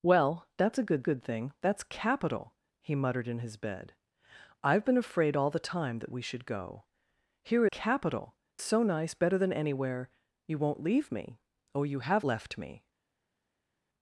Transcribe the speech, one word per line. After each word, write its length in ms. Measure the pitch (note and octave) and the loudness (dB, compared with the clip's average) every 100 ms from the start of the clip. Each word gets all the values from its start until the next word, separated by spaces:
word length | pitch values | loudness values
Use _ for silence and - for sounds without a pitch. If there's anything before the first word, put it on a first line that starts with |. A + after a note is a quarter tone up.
"Well, 440 | F3 F3+ C#3+ E3+ - - | 6 6 6 0 -10 0
that's 220 | G3+ C4+ | 2 2
a 40 | |
good 220 | G#3+ D3+ | 0 0
good 220 | D3 C3+ | 2 -2
thing, 300 | - A2+ B2+ _ | -2 -6 -6 _
that's 220 | F3+ G3+ | -2 -2
capital!" 720 | - - G#3+ C4+ D#3+ A2+ - _ _ _ | -8 -4 -2 0 -2 -4 -8 _ _ _
he 140 | - C#3 | -4 0
muttered 320 | C3+ B2 A#2 | 0 -2 -4
in 120 | A#2 | -6
his 160 | A#2 G#2+ | -8 -8
bed. 380 | A2 F#2+ - _ _ _ _ - - _ | -8 -6 -12 _ _ _ _ -20 -20 _
"I've 200 | C#3 F3+ | 2 2
been 140 | A#3 B3+ | 4 2
afraid 380 | A3+ - D3+ C#3+ | 2 2 2 2
all 140 | C#3+ | 0
the 100 | D#3 | 0
time 400 | - F3 C#3 A#2 | -4 -4 -2 -4
that 120 | - | -6
we 100 | B2 | -8
should 240 | - B2 - | -8 -10 -6
go. 400 | G#2 F2+ G2+ _ _ _ _ _ _ | -8 -8 -14 _ _ _ _ _ _
Here 220 | - A#3 | 0 2
capital 720 | G#3+ - G#3+ C4+ E3+ A#2 - _ _ - | 2 2 -2 0 0 -4 -8 _ _ -14
so 220 | - A3 | 0 2
nice, 300 | A3 D#3+ E3 | 4 2 -2
better 240 | - F3 F#3+ | 0 2 4
than 160 | F#3+ | 2
anywhere.... 560 | D#3+ D3+ C3+ C3 B2+ B2+ _ _ _ | 2 0 0 -2 -4 -8 _ _ _
You 120 | - D3+ | -8 0
won't 260 | D3 - | 0 0
leave 280 | D#3 B3+ D4+ | 0 0 0
me? 280 | G#2 - A2+ _ _ _ | -8 -8 -16 _ _ _
Oh, 100 | C#3 | -2
you 160 | C#3+ C#3 | -2 -2
have 260 | B2 G#3 | 0 2
left 320 | C#3+ A2+ - - | 2 0 -4 -12
me!" 280 | D2+ - _ _ _ _ _ _ _ _ _ _ _ _ | -10 -14 _ _ _ _ _ _ _ _ _ _ _ _